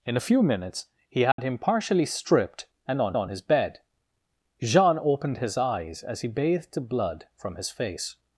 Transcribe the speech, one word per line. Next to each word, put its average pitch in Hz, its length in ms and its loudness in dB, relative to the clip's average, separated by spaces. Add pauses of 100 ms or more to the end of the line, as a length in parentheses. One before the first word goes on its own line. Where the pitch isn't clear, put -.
In 123 120 -2
a 123 40 2
few 254 200 4
minutes 95 460 0 (220)
he 127 120 0
had 123 220 2
him 127 140 -2
partially 202 480 0
stripped - 640 0 (200)
and 135 140 -2
on 107 160 0
on 98 140 -2
his 95 140 -8
bed. 123 380 0 (840)
Jean 160 400 4
opened 143 360 0
his 117 200 -4
eyes 95 460 -4
as - 180 -8
he 123 60 -4
bathed 156 460 -2
the 156 60 -4
blood 110 460 -4 (100)
from 90 200 -8
his - 140 -8
face. - 460 -8 (220)